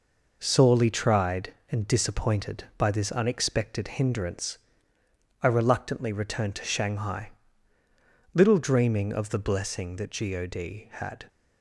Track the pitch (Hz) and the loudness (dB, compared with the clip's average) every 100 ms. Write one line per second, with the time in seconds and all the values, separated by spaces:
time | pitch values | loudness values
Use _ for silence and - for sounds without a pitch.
0 | _ _ _ _ - - 131 123 117 - | _ _ _ _ 0 6 6 6 4 2
1 | - 107 90 92 - _ _ 120 101 117 | 2 2 2 -2 -8 _ _ -6 0 0
2 | - - 120 107 101 101 - _ 107 104 | 0 -2 0 0 -2 -12 -14 _ 0 0
3 | 101 123 113 123 - - 107 - 104 - | -2 -2 -4 -2 -2 -2 -4 -6 -6 -2
4 | 131 113 87 - - - _ _ _ _ | 0 0 -4 -6 -12 -12 _ _ _ _
5 | _ _ _ _ 127 117 117 120 - 139 | _ _ _ _ 2 4 4 2 0 -6
6 | 117 104 104 - 104 98 - - 104 104 | -4 -4 -4 -4 -4 -4 -6 -4 -2 -4
7 | 104 95 104 - _ _ _ _ _ _ | -4 -6 -10 -18 _ _ _ _ _ _
8 | _ _ _ 160 202 196 131 131 120 107 | _ _ _ 4 6 6 4 4 4 2
9 | 101 107 107 110 98 95 95 - 87 95 | 0 -4 -2 -2 0 -2 -2 -8 -8 -8
10 | 101 - 104 92 90 90 87 101 - - | -8 -6 -6 -4 -6 -6 -8 -10 -16 -10
11 | 101 123 - _ _ _ | -10 -10 -18 _ _ _